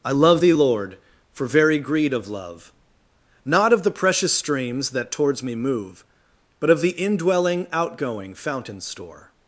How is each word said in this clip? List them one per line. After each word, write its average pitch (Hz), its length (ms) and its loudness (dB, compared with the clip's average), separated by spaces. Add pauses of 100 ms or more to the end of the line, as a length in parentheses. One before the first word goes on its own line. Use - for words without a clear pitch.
I 123 100 -4
love 156 280 6
thee, 170 140 6
Lord, 117 480 2 (340)
for 135 140 -6
very 156 320 4
greed 147 340 -2
of 107 160 -4
love 90 440 -14 (720)
Not 190 260 4
of 220 120 4
the 180 80 2
precious 185 420 0
streams 131 560 -2
that 123 220 -4
towards 143 320 -2
me 127 100 -6
move, 113 500 -4 (560)
But 156 120 2
of 160 100 6
the 180 100 0
indwelling, 180 800 0
outgoing, 120 640 -4
fountain 113 480 -8
store. 80 520 -14 (140)